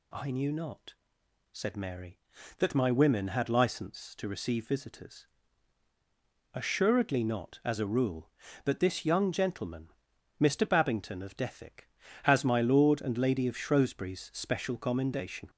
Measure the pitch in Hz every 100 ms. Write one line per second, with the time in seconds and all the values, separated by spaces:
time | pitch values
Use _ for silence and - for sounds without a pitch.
0 | _ 104 135 127 143 151 160 - - _
1 | _ _ _ _ _ - 104 101 95 90
2 | 90 - _ - - - 180 139 127 123
3 | 151 110 95 113 117 120 120 - 95 -
4 | - - 104 98 - 117 110 135 - -
5 | - - _ _ _ _ _ _ _ _
6 | _ _ _ _ _ 127 - - 196 247
7 | 226 131 110 107 - - - 110 101 117
8 | 117 80 - _ - - - 135 180 -
9 | 151 175 196 170 190 - 92 82 80 _
10 | _ _ _ _ 147 - 214 175 143 110
11 | - 95 98 - 127 - - - _ _
12 | - - - 139 135 120 117 139 147 147
13 | 123 117 131 131 127 - - 143 131 -
14 | 92 95 - - - 120 - 120 127 123
15 | 131 139 92 - -